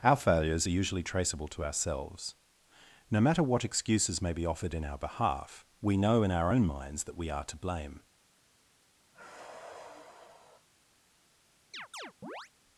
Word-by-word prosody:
Our - - +8
failures 80 +1 +3
are 90 -1 0
usually 95 -1 0
traceable 85 -3 -1
to - - -8
ourselves. 75 - -3 0.7
No 105 - +3
matter 160 +8 +5
what 120 -3 +2
excuses 105 -7 +2
may 85 -2 -1
be 85 +1 -4
offered 85 +1 -4
in 80 -2 -4
our 70 -1 -8
behalf - - -3 0.2
we 100 -2 +2
know 110 +3 +5
in 95 -3 +2
our 85 +5 +2
own 120 -4 +5
minds 70 -1 -4
that - - -14
we 85 -2 -6
are 70 0 -5
to - - -9
blame. 80 -6 -7
85 Hz, 130 wpm, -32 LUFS, 80-105 Hz, 0.7 s, Our